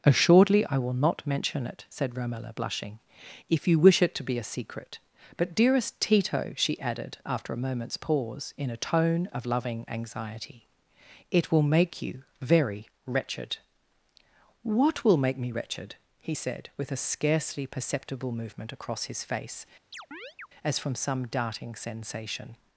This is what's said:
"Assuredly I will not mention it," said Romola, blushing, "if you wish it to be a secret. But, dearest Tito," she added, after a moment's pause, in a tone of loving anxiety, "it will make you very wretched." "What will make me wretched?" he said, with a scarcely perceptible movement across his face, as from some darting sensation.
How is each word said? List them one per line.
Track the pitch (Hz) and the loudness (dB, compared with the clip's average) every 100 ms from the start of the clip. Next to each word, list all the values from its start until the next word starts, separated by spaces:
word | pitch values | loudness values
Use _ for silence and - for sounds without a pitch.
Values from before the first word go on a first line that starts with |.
"Assuredly | - 123 - 175 196 202 | 6 6 8 8 8 4
I | - 139 | 2 -2
will | 123 | -2
not | 127 151 - | 0 0 0
mention | 143 139 - 143 123 | -4 -2 -2 -4 -8
it," | - - | -10 -18
said | - 131 123 | -6 -6 -4
Romola, | 120 117 113 | -6 -8 -10
blushing, | 110 113 - 104 110 _ - - - _ | -6 -6 -6 -10 -14 _ -20 -20 -20 _
"if | 165 - | 0 4
you | 160 | 8
wish | 180 - | 8 8
it | - | 2
to | - | 0
be | 127 120 | -4 -4
a | |
secret. | - - 110 - - - _ _ - - | -4 -8 -8 -12 -14 -20 _ _ -20 -4
But, | 180 | -2
dearest | 175 240 262 - _ | 4 6 6 0 _
Tito," | - 214 180 135 - - | 4 4 4 -2 -4 -4
she | - - | -2 -2
added, | 127 117 131 - - | -4 -4 -8 -10 -6
after | 127 - | -4 -4
a | 123 | -4
moment's | 131 123 117 - | -4 -4 -6 -8
pause, | - 151 113 123 - - | 0 0 0 -8 -12 -6
in | 135 | -6
a | 117 | -6
tone | - 165 165 165 180 | 0 2 2 0 -2
of | 123 117 | -6 -2
loving | 123 120 117 120 | -2 -2 -8 -6
anxiety, | 113 113 117 110 110 - 120 _ _ _ _ - - _ | -6 -6 -8 -8 -10 -12 -16 _ _ _ _ -20 -20 _
"it | 175 - | 0 4
will | 160 | 4
make | 147 156 175 - | 6 4 4 -2
you | 117 131 - _ | -10 -10 -16 _
very | 123 165 123 104 110 _ - | 4 4 4 -4 -12 _ -4
wretched." | 127 - - 117 - _ _ _ _ _ _ _ _ _ _ | -4 -2 -10 -8 -10 _ _ _ _ _ _ _ _ _ _
"What | 226 214 294 - | -2 2 2 4
will | 233 160 | 4 4
make | 131 131 | 4 -2
me | 123 | -4
wretched?" | 113 - - 104 - _ _ | -6 -6 -10 -12 -16 _ _
he | - | -8
said, | 151 - - - - | -6 -6 -8 -12 -8
with | 135 | -6
a | 131 | -6
scarcely | - - 147 156 - - | -6 -2 2 2 0 -8
perceptible | 135 - - 135 - 131 127 | -6 -6 -4 -6 -6 -6 -4
movement | 117 113 - 110 | -4 -6 -10 -12
across | 127 - 113 | -10 -8 -8
his | - - | -8 -10
face, | - 113 117 - - - _ - - 320 494 - - - | -6 -6 -6 -16 -18 -20 _ -20 -16 -16 -16 -18 -20 -6
as | 156 - | -4 -2
from | 147 | -4
some | 123 - 131 120 | -4 -4 -4 -2
darting | 131 120 113 120 | -4 -4 -6 -12
sensation. | 113 117 110 113 113 110 - - 113 _ | -10 -10 -10 -10 -10 -8 -10 -12 -18 _